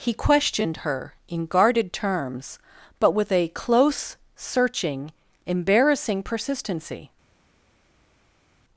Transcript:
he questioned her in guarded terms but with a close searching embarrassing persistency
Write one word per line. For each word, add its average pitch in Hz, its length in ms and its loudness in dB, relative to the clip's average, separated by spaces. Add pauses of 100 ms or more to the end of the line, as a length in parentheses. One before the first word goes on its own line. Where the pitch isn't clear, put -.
he 233 120 -2
questioned - 640 0
her 143 360 -6 (140)
in 165 180 -4
guarded 202 480 2
terms 147 640 -4 (420)
but 196 120 6
with 208 200 0
a 175 180 2
close - 680 0 (180)
searching 156 760 -2 (340)
embarrassing 196 800 2
persistency 180 880 -6 (1700)